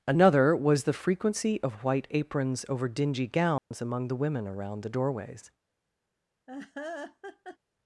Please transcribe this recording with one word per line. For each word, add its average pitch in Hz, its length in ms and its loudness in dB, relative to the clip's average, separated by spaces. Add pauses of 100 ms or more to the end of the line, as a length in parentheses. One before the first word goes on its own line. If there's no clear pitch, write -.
Another 151 480 6
was 143 300 2
the 147 80 2
frequency 214 680 0
of 107 220 -4
white 131 260 0
aprons 139 580 -2
over 127 220 -2
dingy 135 380 -2
gowns 165 560 -2
among 123 240 -4
the 131 80 -4
women 131 320 -2
around 101 340 -6
the 107 80 -8
doorways. 127 640 -4 (2250)